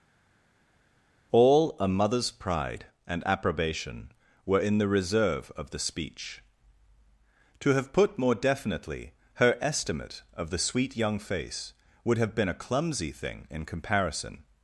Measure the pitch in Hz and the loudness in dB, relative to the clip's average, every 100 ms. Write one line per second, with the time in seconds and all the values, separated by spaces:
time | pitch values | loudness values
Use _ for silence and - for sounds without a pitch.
0 | _ _ _ _ _ _ _ _ _ _ | _ _ _ _ _ _ _ _ _ _
1 | _ _ _ 117 127 147 160 - 98 95 | _ _ _ 6 8 8 4 0 0 2
2 | 104 123 117 - 101 82 65 58 - _ | 2 2 -4 -6 -4 -2 -2 -8 -16 _
3 | - 87 95 95 98 78 80 78 69 58 | -8 -4 -2 0 0 0 -2 -4 -10 -12
4 | 55 _ _ _ - 95 101 104 101 101 | -16 _ _ _ 0 2 4 2 4 2
5 | 90 110 101 69 - - 69 85 - - | 2 2 2 0 -8 -12 -10 -8 -6 -6
6 | 78 - - - _ _ _ _ _ _ | -8 -10 -16 -16 _ _ _ _ _ _
7 | _ _ _ _ _ _ 143 135 127 - | _ _ _ _ _ _ 2 2 2 2
8 | 208 - 127 120 135 - - 80 - 67 | 2 2 0 2 2 0 -2 -6 -6 -10
9 | 58 _ _ - 123 - 143 147 - 78 | -12 _ _ 2 4 4 -2 -2 -4 -6
10 | 58 - _ - 82 87 - 127 131 113 | -8 -18 _ -10 -6 -4 -2 -2 -2 -2
11 | 107 104 - 92 60 - - _ _ _ | -2 -2 -4 -6 -6 -10 -14 _ _ _
12 | - 117 113 - 95 - - 127 165 139 | 0 2 2 0 0 -2 -2 -2 0 -4
13 | 78 - 65 53 - 78 80 85 - 101 | -6 -6 -10 -10 -12 -10 -8 -10 -2 0
14 | 90 - 55 - - _ | 0 -4 -10 -14 -20 _